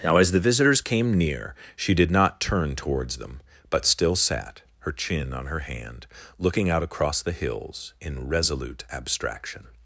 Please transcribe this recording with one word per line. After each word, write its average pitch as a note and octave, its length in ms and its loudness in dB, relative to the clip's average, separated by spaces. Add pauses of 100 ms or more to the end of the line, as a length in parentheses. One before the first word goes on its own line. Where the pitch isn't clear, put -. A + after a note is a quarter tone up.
Now, E2 140 4
as F2+ 140 8
the F#2 80 4
visitors B2+ 420 4
came A#2 360 0
near, D2 360 0 (220)
she - 180 0
did F2 160 6
not F#2+ 320 4
turn D#2 340 0
towards B1+ 420 -4
them, A#1+ 240 -14 (280)
but - 160 0
still F2 300 4
sat, - 460 -2 (180)
her - 120 -6
chin D2 420 -4
on B1+ 120 -8
her D2+ 140 -6
hand, A#1 480 -12 (320)
looking F2+ 300 2
out E2 120 2
across D2+ 400 -2
the F2 100 -4
hills, A1+ 720 -8
in C2 260 -8
resolute C#2 640 -2
abstraction. - 760 -8 (200)